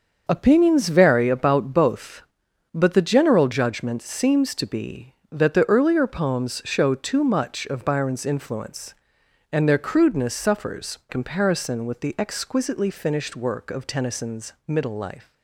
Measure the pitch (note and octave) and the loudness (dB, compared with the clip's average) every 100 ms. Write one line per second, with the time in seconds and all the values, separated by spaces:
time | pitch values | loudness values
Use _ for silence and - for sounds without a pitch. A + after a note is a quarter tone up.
0 | _ _ - F3 B3 D#4+ E4+ D#4 F3 D#3+ | _ _ -4 2 6 6 6 4 4 6
1 | F3+ A#2+ A#2+ B2+ C#3+ C#3+ C3+ C3+ C#3+ - | 6 6 2 2 2 2 2 2 2 0
2 | - - _ _ _ _ _ E3 F3 F#3+ | -14 -20 _ _ _ _ _ 0 2 2
3 | E3+ B3 E4 G#3+ C3+ A#2+ A#2+ A2 A#2+ A#2 | 4 4 6 4 4 2 -2 -2 -6 -6
4 | - - C4 C#4 C4+ - G#3+ A2 - - | -8 -2 2 2 0 -4 -6 -6 -8 -12
5 | B2 _ _ D3+ D#3 F3+ - A3 D4+ E4 | -18 _ _ 0 2 2 4 2 4 2
6 | C4 - D3 B2+ B2 - - - C#3+ C3 | -2 -2 -2 -2 -4 -8 -6 0 0 0
7 | - C#4 D4 F3+ A#2+ - - C3+ - C#3 | -2 0 2 0 -2 -8 -8 -6 -2 -2
8 | C3+ B2+ C3+ C#3+ - A2 A2 - - _ | -2 -4 -4 -6 -6 -10 -10 -16 -18 _
9 | _ _ _ _ _ D#3 D3+ C#3+ - - | _ _ _ _ _ 0 2 2 2 2
10 | E4 E3+ A#2+ - - G#3 G#2+ - - - | 2 2 -4 -2 -2 -2 -4 -10 -12 -14
11 | _ B2+ B2 E3+ G3+ E3+ - A#2+ A#2 A#2+ | _ -8 -6 -2 0 0 -4 -6 -6 -6
12 | C#3+ - G#3 - - C4 B3+ B3 G3+ - | -6 -6 -8 -8 -4 -4 -4 -4 -4 -2
13 | D#3+ D3+ - B2 A#2+ A2+ - C3+ - C#3+ | -4 -2 -6 -6 -6 -6 -8 -10 -6 -4
14 | B2+ - A#2 A2+ A2 _ - D3+ C3+ G#2 | -4 -6 -8 -10 -12 _ -4 -4 -4 -8
15 | G2 - _ _ | -10 -12 _ _